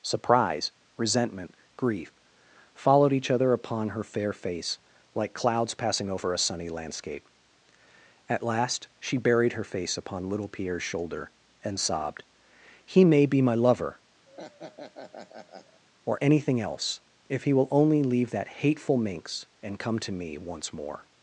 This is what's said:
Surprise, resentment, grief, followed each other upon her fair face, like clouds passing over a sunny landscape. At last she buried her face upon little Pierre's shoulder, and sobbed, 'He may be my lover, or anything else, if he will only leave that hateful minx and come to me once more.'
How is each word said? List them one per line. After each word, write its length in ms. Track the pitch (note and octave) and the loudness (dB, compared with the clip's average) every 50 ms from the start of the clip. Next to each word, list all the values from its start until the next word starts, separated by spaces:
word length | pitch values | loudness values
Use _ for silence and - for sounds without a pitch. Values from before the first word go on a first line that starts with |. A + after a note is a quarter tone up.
Surprise, 680 | - - - - - - A#2+ B2 A2+ F2+ D#2 D2+ - - _ _ _ _ _ | -4 -4 -4 -4 4 6 6 6 6 2 -2 -4 -6 -10 _ _ _ _ _
resentment, 580 | - A#2 A2 A2 B2 A#2+ A2 G#2 F#2+ F2+ E2 - _ _ _ _ | -4 -2 0 2 2 0 0 -4 -10 -12 -14 -16 _ _ _ _
grief, 380 | - C3 B2 G#2+ F2+ D2+ - _ _ _ _ _ _ _ _ _ - - _ _ | -2 0 0 0 -2 -6 -10 _ _ _ _ _ _ _ _ _ -20 -20 _ _
followed 380 | - - C#3 C3+ C#3+ C#3+ C#3+ | 0 4 6 6 6 6 6
each 180 | C3+ C3+ C3 - | 4 0 0 0
other 220 | C3 A#2+ C3 B2+ | 0 2 4 2
upon 380 | B2 A#2 - - A#2 A2+ A2 G#2+ | 2 0 0 -6 -4 -4 -4 -4
her 140 | G2 A2 G2+ | -4 -6 -8
fair 280 | - - G#2+ G#2 G#2 | -6 -4 -4 -2 -2
face, 460 | G2 - - G2 F2+ E2 D#2 - - - _ _ _ _ _ _ _ | -4 -6 -8 -8 -8 -6 -6 -8 -8 -8 _ _ _ _ _ _ _
like 200 | A2+ G#2+ G2+ _ | -4 -4 -4 _
clouds 400 | - - A#2+ A2+ A#2 A#2 A2+ - | 0 0 0 2 2 -2 -2 -4
passing 360 | - A#2 A2 G2 - G2+ G2 | -4 -2 -2 -2 -2 -2 -4
over 220 | F#2+ F2+ - F#2 | -4 -4 -2 -2
a 60 | F2+ F2 | -2 0
sunny 320 | - - F#2 E2+ E2+ E2+ | -2 -2 -4 -6 -8 -8
landscape. 580 | E2 E2 D#2+ D#2 C#2+ - - E2 C#2+ C#2+ _ _ _ _ _ _ _ _ _ _ _ _ _ _ _ - - _ _ _ _ - | -8 -8 -8 -10 -12 -10 -10 -10 -10 -10 _ _ _ _ _ _ _ _ _ _ _ _ _ _ _ -20 -20 _ _ _ _ -2
At 160 | B2 - - | -2 0 0
last 440 | A#2 A2+ A2+ A#2+ A#2+ - - - _ _ _ | 0 0 0 0 -2 -4 -8 -10 _ _ _
she 200 | - - - B2+ | -6 -4 -4 2
buried 360 | G#2+ B2 A#2+ A#2 A#2+ A#2+ - | 4 4 4 6 4 2 0
her 100 | A#2 G2+ | -2 -8
face 340 | - - F#2+ F2 - - - | -6 -6 -6 -4 -4 -6 -8
upon 320 | - - G2 F#2 F#2 F#2+ | -8 -8 -8 -6 -4 -4
little 180 | G2+ G#2 G#2 F#2+ | -4 -4 -6 -8
Pierre's 360 | - - G2 F2+ F2+ E2+ - | -8 -6 -4 -4 -4 -4 -4
shoulder, 460 | - - F2 E2+ D#2+ D2+ D#2 - - _ _ _ _ _ _ - | -6 -4 -6 -6 -6 -6 -10 -10 -12 _ _ _ _ _ _ -8
and 140 | G#2+ G2 F#2+ | -6 -4 -2
sobbed, 460 | - - F2+ D#2+ D2+ D2+ - - - _ _ _ _ _ _ - - - - - _ | -2 -2 -2 -2 -4 -6 -8 -10 -20 _ _ _ _ _ _ -20 -20 -20 -20 -20 _
'He 200 | - - F#3 F#3+ | 2 6 8 8
may 220 | E3+ D3+ C#3+ C#3+ | 8 8 6 6
be 160 | C3+ C#3 C3+ | 6 4 4
my 120 | C3 B2 A2+ | 4 4 4
lover, 460 | A#2 A#2 B2 A#2+ - D#2+ C#2+ - - _ _ _ _ _ _ - - D#3 C#3 _ _ E3 - - - C#3+ B2 _ - C3 - - G#2 A#2 _ - A2 - _ - F#2+ - _ _ _ _ _ _ _ _ | 4 6 4 4 4 0 -8 -8 -12 _ _ _ _ _ _ -18 -18 -18 -18 _ _ -18 -18 -16 -16 -18 -16 _ -18 -18 -16 -16 -18 -18 _ -20 -20 -20 _ -20 -20 -20 _ _ _ _ _ _ _ _
or 140 | A#2 A2 - | -4 -2 2
anything 380 | C#3+ C#3+ D3+ D3+ C3+ - C3 A#2+ | 4 4 4 4 4 0 0 0
else, 400 | G#2 E2+ C#2 - - - - - _ _ _ _ _ | -2 -4 -6 -6 -6 -8 -8 -10 _ _ _ _ _
if 160 | _ C3 B2+ - | _ -6 -2 0
he 100 | C#3+ C#3 | 2 4
will 140 | C3 C3 - | 4 2 4
only 320 | C#3+ C#3+ D3+ D#3 D#3 D3+ C#3+ | 4 4 4 4 4 2 2
leave 260 | B2+ B2 B2 B2 A#2+ | 2 2 2 0 0
that 180 | - G2+ F#2+ | -2 -6 -6
hateful 500 | - - - - - G2+ - - - C#3 | -6 -8 0 0 0 0 0 0 0 0
minx 480 | B2 A2+ G#2 F2+ D#2+ - - - - - _ _ _ | 0 0 -2 -6 -8 -10 -10 -10 -10 -12 _ _ _
and 180 | - G#2 G2+ - | -12 -12 -10 -6
come 180 | - A#2+ A2+ A2 | -4 -4 -4 -4
to 120 | - - | -4 -6
me 260 | G2 F2+ F2 D#2+ D2+ | -8 -8 -8 -8 -10
once 340 | D2 - E2+ E2+ D#2 D2+ - | -10 -10 -10 -10 -10 -10 -10
more.' 360 | - D#2+ D2 D2 D2 - - _ _ _ | -10 -10 -10 -10 -10 -12 -16 _ _ _